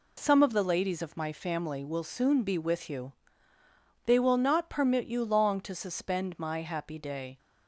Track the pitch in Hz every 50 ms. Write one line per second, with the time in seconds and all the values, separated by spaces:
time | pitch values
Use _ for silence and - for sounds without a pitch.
0 | _ _ _ - - - 294 285 285 254 220 214 190 185 170 175 196 196 175 156
1 | 165 151 - 170 156 156 151 - - 180 170 170 175 156 143 139 139 147 160 165
2 | 160 - - - 247 269 294 269 208 190 190 170 156 165 170 170 - - 147 131
3 | 123 135 - _ _ _ _ _ _ _ _ _ _ _ _ _ _ _ _ _
4 | _ - 240 247 247 254 254 247 247 269 302 339 330 _ - - 277 254 254 254
5 | - - 226 240 233 214 214 214 214 208 196 196 196 - 185 - - 185 - -
6 | - - 180 185 190 185 175 - 165 156 160 165 165 156 170 156 - - 156 156
7 | 151 143 139 135 131 127 131 _ _ _ _ _ _